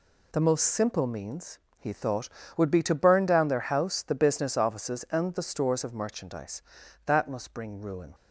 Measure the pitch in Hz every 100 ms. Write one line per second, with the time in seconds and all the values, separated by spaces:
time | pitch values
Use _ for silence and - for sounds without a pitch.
0 | _ _ _ 160 160 156 - - 226 190
1 | 127 113 101 151 - - _ _ - 101
2 | 117 104 123 - - - 160 170 156 156
3 | 180 190 185 170 151 127 - 139 185 -
4 | - 135 147 - 139 - 113 110 - 123
5 | - 165 180 175 165 - 131 127 127 117
6 | 104 - 92 85 67 - _ - - _
7 | - 151 139 127 - - 110 101 104 92
8 | 80 - _